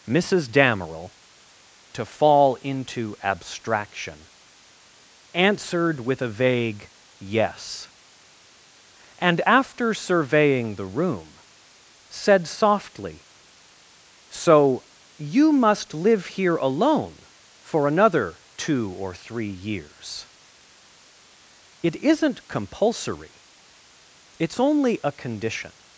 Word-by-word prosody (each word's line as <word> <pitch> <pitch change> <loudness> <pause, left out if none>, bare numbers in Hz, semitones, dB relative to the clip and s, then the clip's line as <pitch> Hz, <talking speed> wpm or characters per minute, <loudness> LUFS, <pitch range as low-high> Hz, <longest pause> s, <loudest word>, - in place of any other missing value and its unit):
Missus 170 -3 0
Damerel 100 - +2 0.8
to - - -7
fall 145 -3 +5
into 125 -5 -7
abstraction, 95 -3 -5 1.0
answered 175 -4 +1
with 130 +3 -4
a 125 - -2
vague 115 -2 -1 0.3
'Yes,' 105 +3 -4 1.3
and 175 0 +2
after 245 -3 +3
surveying 145 - +2
the 100 0 -9
room, 95 - -5 0.7
said 195 -6 +3
softly: 205 +3 -2 1.0
'So 145 -6 +4 0.3
you 270 - +3
must 215 - +2
live 195 +4 +2
here 175 -4 +1
alone 140 - 0 0.4
for 150 -3 0
another 200 +10 +2
two 125 - -2
or 95 0 -10
three 110 +2 -9
years?' 95 -5 -10 1.5
'It 170 -1 -1
isn't 305 - +1
compulsory: 200 - -4 0.9
it's 165 +8 -4
only 270 -5 +2
a 145 -1 -3
condition. 115 -5 -7
145 Hz, 85 wpm, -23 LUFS, 115-185 Hz, 1.5 s, fall